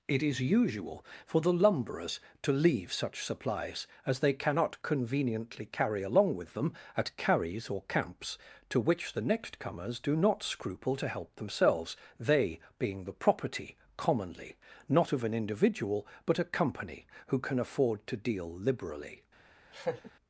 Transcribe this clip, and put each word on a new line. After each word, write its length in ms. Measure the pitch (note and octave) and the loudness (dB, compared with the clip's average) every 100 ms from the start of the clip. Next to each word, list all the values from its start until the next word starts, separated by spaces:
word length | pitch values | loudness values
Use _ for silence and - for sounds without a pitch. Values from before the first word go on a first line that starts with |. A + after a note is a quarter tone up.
| - | 2
It 160 | C#3 | 2
is 160 | D3+ C3+ | 2 0
usual 640 | B2+ A3 G#3+ G#2+ E2 E2 - - - | 2 4 4 0 -6 -10 -14 -20 0
for 140 | D#3+ | 2
the 120 | D#3+ | 4
lumberers 640 | F3 G#3 E3 G#2+ E2 E2+ - - _ | 6 6 4 -2 -4 -6 -8 -14 _
to 100 | - | -2
leave 400 | C#3 E3+ A#2+ F2 | 4 4 4 -2
such 320 | - A#2 - | -4 -4 -6
supplies 640 | - A2 C3 G2 D#2+ - - - | -8 -4 -2 -2 -4 -8 -12 -8
as 160 | - B2+ | -4 2
they 140 | C#3+ | 2
cannot 480 | C#3 D#3 D3 D#3+ - | 2 0 2 0 -2
conveniently 880 | - C#3+ A#2 C#3 C3 A2 A#2 - A2 | -2 0 0 0 0 -2 -6 -12 -10
carry 340 | - B2 G#2 | -2 0 0
along 340 | F#2+ C#3+ G3+ | 2 4 4
with 200 | F#2 E2+ | 0 -6
them 180 | G#2 D3 - - - | -2 -4 -4 -8 -4
at 180 | - - | -4 -2
carries 520 | - D#3 E2+ G#2 - | 2 2 2 -6 -6
or 140 | G2 | -8
camps, 560 | - D#3 - - - - - - _ | -2 -2 -2 -8 -12 -12 -16 -20 _
to 100 | C3 | 2
which 340 | A2+ E3+ - | 2 0 -2
the 80 | - | -4
next 380 | A2+ A3 - - | 0 0 -2 -10
comers 400 | G2+ E2+ F#2+ A#2+ | -10 -6 -6 -4
do 160 | - | -2
not 260 | D#3+ G3+ - | 4 4 2
scruple 540 | - - - A#2+ - | -6 -6 -6 -4 -4
to 120 | C3+ C3+ | -2 -4
help 280 | - F2 | -6 -10
themselves, 600 | - G#2 - E3+ E2 E2+ - - - | -10 -8 4 4 4 -4 -12 -18 -6
they 400 | A#2+ D3 G2 D#2+ - _ | 2 4 2 -4 -16 _
being 240 | A2+ G2 | -4 -2
the 100 | F#2 | -8
property, 640 | - - - C#3+ - - - _ | 2 2 2 -4 -8 -12 -18 _
commonly, 640 | - - C3 F2+ - - - - - - | -4 0 0 -2 -10 -16 -18 -20 -20 2
not 240 | C#3+ D#3+ | 2 4
of 100 | C#3 | 0
an 120 | A2+ | 0
individual, 720 | A2+ G#2 G#2+ A3+ - G#2 G#2 - - | -2 -2 2 2 2 -2 -2 -4 -8
but 140 | - E3 | 0 0
a 60 | |
company, 600 | - - D3+ - F2+ C#2+ - - - | 0 0 0 0 -10 -10 -16 -20 -2
who 100 | C3 | -2
can 220 | - B2+ | 0 -2
afford 480 | A#2 - B2+ G#2+ - | -2 0 0 0 -6
to 100 | A2+ | -4
deal 340 | B2 G2+ E2+ | -2 -4 -6
liberally. 720 | F2 A2 B2+ F2 D2 C#2 - _ _ - - - - - - - _ | -2 -2 -2 -4 -8 -10 -16 _ _ -20 -20 -20 -6 -6 -6 -14 _